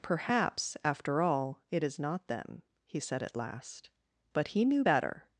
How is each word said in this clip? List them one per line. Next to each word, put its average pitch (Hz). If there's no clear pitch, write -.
"Perhaps, -
after 147
all, 139
it 170
is 143
not 156
them," -
he -
said 131
at -
last. 117
But 151
he 208
knew 277
better. 165